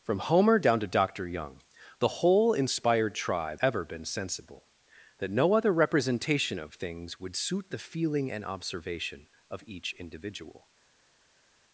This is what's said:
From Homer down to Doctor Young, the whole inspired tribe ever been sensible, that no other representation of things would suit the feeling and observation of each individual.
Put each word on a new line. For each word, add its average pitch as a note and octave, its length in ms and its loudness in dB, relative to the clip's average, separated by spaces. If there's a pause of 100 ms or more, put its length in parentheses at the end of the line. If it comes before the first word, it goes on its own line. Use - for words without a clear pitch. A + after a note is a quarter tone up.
From G#2 160 -2
Homer G3 400 4
down A#2+ 220 4
to G#2 80 -2
Doctor F#2+ 400 2
Young, D#2 340 -8 (380)
the - 220 0
whole G#3 320 6
inspired A#2 600 2
tribe D#2+ 480 -2
ever A#2+ 220 2
been D#2+ 220 -8
sensible, - 640 -10 (480)
that F#2+ 140 -4
no C3+ 200 4
other A3 220 4
representation C#3 880 2
of D#2 140 -10
things E2+ 460 -8
would F#2 160 -10
suit - 360 -6
the A#2 80 -8
feeling D3 520 -2
and G#2 140 -6
observation F2 840 -8 (220)
of G2 160 -10
each F#2 300 -10
individual. E2+ 760 -12 (1040)